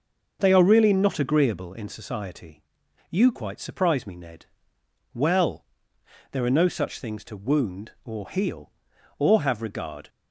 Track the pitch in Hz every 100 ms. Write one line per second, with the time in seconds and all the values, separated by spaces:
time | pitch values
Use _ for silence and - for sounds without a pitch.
0 | _ _ _ _ 190 190 180 220 220 190
1 | 196 - 139 151 135 90 92 117 104 -
2 | - 120 98 - 82 76 _ _ _ _
3 | _ 170 247 247 104 101 - - 180 143
4 | 101 87 85 82 - _ _ _ _ _
5 | _ 120 151 190 147 78 _ _ _ _
6 | _ - _ 135 123 139 180 - 135 -
7 | 120 107 - 101 101 147 107 92 110 _
8 | - 110 95 185 202 80 73 _ _ _
9 | _ _ 147 214 143 107 110 110 80 73
10 | - _ _